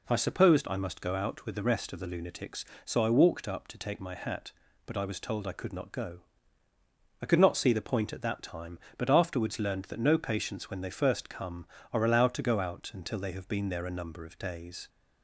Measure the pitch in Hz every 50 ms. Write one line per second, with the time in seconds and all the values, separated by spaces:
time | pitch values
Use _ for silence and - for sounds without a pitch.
0 | _ - 123 110 - - - - 185 180 160 139 - - 95 98 98 92 - -
1 | - 95 92 95 98 113 - - - 117 92 101 98 120 117 - - - - 82
2 | 92 90 90 85 85 87 - - 104 95 - - - - - - - - - 123
3 | 110 113 117 131 165 180 - - - 104 95 - _ - - - - 104 104 -
4 | 98 92 90 - - - 98 - - - _ _ _ _ _ _ _ - - 101
5 | 101 98 98 - - - 113 107 92 98 87 - - 107 90 90 92 101 - 131
6 | 113 87 87 87 _ _ _ _ _ _ _ _ _ _ _ _ _ _ _ _
7 | _ _ _ _ - - - - 190 170 - - - 135 113 107 - - - 117
8 | 107 107 - - - 117 - - - - - 85 82 85 87 - - - - -
9 | 123 127 135 160 170 - - 127 110 104 - - 104 101 95 98 95 - - 104
10 | 113 143 160 160 - - 110 107 - - 101 90 - - 101 95 92 92 - -
11 | 147 135 120 - - - - - 98 90 87 87 85 _ - - - - - 113
12 | 110 117 117 120 123 123 - - 117 123 117 101 92 87 87 - - - - 98
13 | 87 - 110 98 98 95 87 92 90 - 107 101 101 98 90 87 87 90 90 90
14 | 85 82 80 85 80 82 - _ - 95 87 85 85 87 87 - - - _ _
15 | _ _ _ _